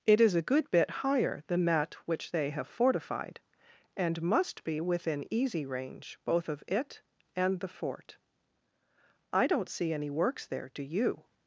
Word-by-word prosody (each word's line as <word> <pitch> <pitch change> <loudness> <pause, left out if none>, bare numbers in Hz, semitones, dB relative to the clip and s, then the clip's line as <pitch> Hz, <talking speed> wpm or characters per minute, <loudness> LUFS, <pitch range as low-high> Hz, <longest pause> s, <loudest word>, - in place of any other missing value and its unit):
It 215 0 +8
is 225 -6 +7
a 170 - +4
good 280 - +2
bit 170 - +5
higher 270 - 0
than 175 0 +2
that 160 -2 +2
which 165 +1 -3
they 150 -4 0
have 155 - -4
fortified 255 +2 0 0.6
and 165 -3 0
must 285 - +1
be 155 -1 -2
within 165 -4 -1
easy 225 - 0
range 130 0 -7
both 170 0 +1
of 150 -2 -5
it 230 +10 -2 0.3
and 185 0 +1
the 190 - -4
fort. 185 - -8 1.2
I - - +5
don't - - +1
see 165 -2 -2
any 150 -2 -2
works 170 - 0
there 130 - -6
do 140 - -6
you?" 185 - -1
170 Hz, 170 wpm, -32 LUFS, 155-215 Hz, 1.2 s, It